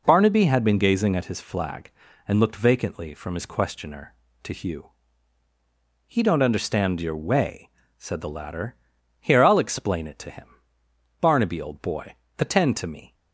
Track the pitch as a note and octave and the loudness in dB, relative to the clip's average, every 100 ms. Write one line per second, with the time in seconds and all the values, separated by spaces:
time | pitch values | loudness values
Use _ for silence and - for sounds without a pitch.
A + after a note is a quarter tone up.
0 | - E3+ G#3 D3 C#3 C3 G#2+ G2+ G2 F#2+ | 6 6 6 4 4 4 2 2 2 2
1 | G#2 F#2 - F#2 - F2+ D#2+ - - _ | 0 -2 -4 -12 -8 -8 -6 -10 -16 _
2 | - _ - G#2 A2 - A#2+ B2+ G2+ - | -20 _ -2 2 2 2 2 2 -2 -6
3 | D#2+ D2 F#2 F2 - - G2 - D#2 D2 | -12 -10 -8 -8 -6 -4 -4 -4 -12 -14
4 | D2 _ _ _ - - F#2+ D2+ - _ | -16 _ _ _ -12 -8 -8 -8 -12 _
5 | _ _ _ _ _ _ _ _ _ _ | _ _ _ _ _ _ _ _ _ _
6 | _ A#3 A3 D#3 B2+ G#2+ - A2 F#2+ F2 | _ 0 2 2 2 0 0 0 0 -2
7 | E2 D#2 D#2+ C3+ G2 - - _ _ _ | -4 -6 -2 0 0 -6 -20 _ _ _
8 | - E2+ D#2+ D2+ D2+ D#2+ A2 _ _ _ | -8 -8 -6 -10 -10 -8 -8 _ _ _
9 | _ _ - B2+ D3+ G#3 A#2+ - G#2 F2 | _ _ 2 6 6 4 0 -4 -2 -2
10 | D#2 C#2+ C#2+ - - _ _ _ _ _ | -4 -12 -16 -16 -20 _ _ _ _ _
11 | _ _ E3 C#3+ G2 E2+ D2 D2+ F#2 D2+ | _ _ 2 4 2 -2 -8 -8 -6 -6
12 | - - _ - D3+ G3 D#3+ A2+ E2+ D2 | -10 -20 _ -6 0 2 2 0 -6 -10
13 | - _ _ | -18 _ _